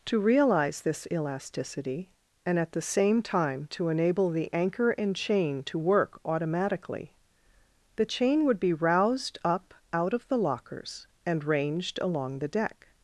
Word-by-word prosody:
To 230 - +1
realize 220 - +4
this 160 -2 -3
elasticity, 140 +1 -5 0.4
and 175 0 +2
at 165 -1 -1
the 165 - -3
same 200 +8 +3
time 150 -9 -1
to 175 -3 -2
enable 175 +4 +2
the 160 -1 -3
anchor 190 +8 +1
and 205 -4 -1
chain 165 -10 0
to 170 - -5
work 185 +5 +2
automatically, 170 +4 -2 0.8
the 220 - +2
chain 260 +7 +2
would 250 -7 +3
be 180 -1 +2
roused 190 - +2
up 170 +2 -1 0.2
out 170 +5 0
of 240 - -2
the 265 -3 +1
lockers - - -4 0.2
and 165 -3 -1
ranged 155 +4 -1
along 135 -7 -3
the 150 - -3
deck. 215 +8 -4
175 Hz, 150 wpm, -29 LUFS, 160-205 Hz, 0.8 s, realize